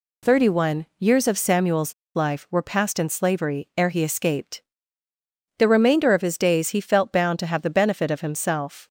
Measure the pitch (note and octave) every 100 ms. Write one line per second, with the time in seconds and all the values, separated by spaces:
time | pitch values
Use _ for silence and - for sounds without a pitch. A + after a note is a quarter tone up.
0 | _ _ - C4+ A#3+ E3+ D#3+ D3+ D#3+ _
1 | G3+ C4 B3 G3 - F3+ F3+ D#3+ D3+ -
2 | _ E3+ D3+ C#3+ - - - G3 G#3 -
3 | D#3+ - F#3 F#3 D3+ C#3+ - - F3 F3
4 | D#3 - E3+ C#3+ - - _ _ _ _
5 | _ _ _ _ _ - A3 A3 A#3 D#4
6 | D4 F#3 F3 - F3+ E3 D#3+ G3+ - G3
7 | F#3+ F3+ F3 E3+ E3 E3 E3 D#3 G#3+ G3
8 | D#3+ G3 D#3 D3+ - D#3 C#3+ - -